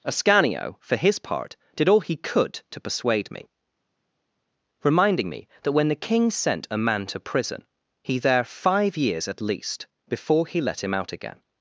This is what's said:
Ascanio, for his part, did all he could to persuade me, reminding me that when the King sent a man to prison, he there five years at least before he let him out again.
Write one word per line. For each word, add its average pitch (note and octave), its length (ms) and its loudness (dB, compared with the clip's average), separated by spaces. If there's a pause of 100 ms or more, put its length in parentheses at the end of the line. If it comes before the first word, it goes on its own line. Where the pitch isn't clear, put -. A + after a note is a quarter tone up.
Ascanio, C3+ 720 2
for - 160 -2
his F3+ 240 2
part, - 360 -6 (200)
did D3+ 120 2
all G#3 120 6
he E3 160 -2
could - 460 -2 (100)
to - 80 -14
persuade A2 520 -2
me, - 180 -14 (1300)
reminding D#3+ 460 2
me B1+ 200 -10 (140)
that C#3+ 100 0
when D3+ 160 4
the D3+ 140 -2
King A#3 280 2
sent - 400 -4
a G#2+ 60 -2
man G#2+ 300 0
to - 140 -10
prison, - 440 -4 (380)
he B2+ 160 -2
there B2+ 260 2
five G3 520 0
years G2 300 0
at G2 140 -8
least - 460 -4 (220)
before D#3+ 380 0
he F3 140 -2
let G2 240 -4
him G2 100 -2
out F#2+ 180 -4
again. - 240 -12 (240)